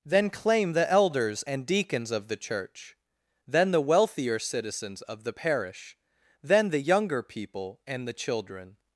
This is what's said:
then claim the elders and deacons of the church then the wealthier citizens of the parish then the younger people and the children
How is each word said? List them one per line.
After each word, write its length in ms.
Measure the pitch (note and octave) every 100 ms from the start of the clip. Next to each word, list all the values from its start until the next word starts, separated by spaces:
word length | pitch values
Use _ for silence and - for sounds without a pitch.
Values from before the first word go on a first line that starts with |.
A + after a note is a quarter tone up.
then 260 | D3 F#3+ G#3
claim 440 | - G#3+ A3+ F#3+
the 160 | D#3+ D#3
elders 520 | F#3+ F#3+ C#3 A2 G#2
and 260 | - C#3 B2+
deacons 440 | G3 G3 B2+ A#2
of 180 | A2 G2
the 80 | G#2+
church 580 | - G#2 F#2 - - _ _ _ _ _ -
then 240 | D3 F#3+
the 100 | E3+
wealthier 580 | C#3 E3+ G#3+ - B2 A2
citizens 640 | - A#2+ A2 - G#2 G2
of 200 | - A2
the 100 | A2+
parish 640 | - E3 C#3 F#2 - - _ _ _ _ _
then 260 | C#3 G#3 G#3
the 120 | D3+
younger 440 | C#3 F#3+ G#3+ C3+
people 580 | - A2+ G2+ G2 F#2+ - -
and 200 | B2+ A#2+
the 60 |
children 640 | A2+ - A2+ G2 F#2+ F#2 G2+ _